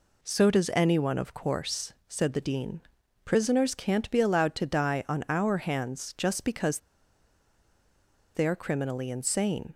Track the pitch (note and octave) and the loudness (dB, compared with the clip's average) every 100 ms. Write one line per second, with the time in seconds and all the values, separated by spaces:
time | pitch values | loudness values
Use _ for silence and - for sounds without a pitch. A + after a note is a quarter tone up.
0 | _ _ - - G3+ G3+ F3 - E3+ E3 | _ _ -8 4 6 6 2 2 4 4
1 | C#3 C3 C3 - - C3+ - - - - | 2 -2 -4 -6 -4 -4 -4 -6 -8 -14
2 | _ - D3+ C3 C3+ C3+ C3 E3 - _ | _ -2 -2 0 -4 -4 -6 -10 -16 _
3 | _ _ - A3 A3+ B3+ C4 - - G3 | _ _ 0 2 4 2 2 -2 0 0
4 | - A#3+ A3 F3 D#3+ - D#3 D#3 C#3+ C#3 | 2 2 4 4 2 0 -2 0 0 -2
5 | - C#3+ - D#3+ G#3+ F#3+ - C#3 E3 C3 | -2 -4 -2 -2 0 0 0 -2 -2 -6
6 | - - F3+ - - - D#3 - _ _ | -12 -2 -2 -2 -4 -2 -2 -2 _ _
7 | _ _ _ _ _ _ _ _ _ _ | _ _ _ _ _ _ _ _ _ _
8 | _ _ _ - D#3 F3 - C#3+ C3+ B2+ | _ _ _ -2 0 0 -2 -2 0 -4
9 | B2+ B2 - - G#3 E3 - | -4 -4 -2 0 0 -2 -6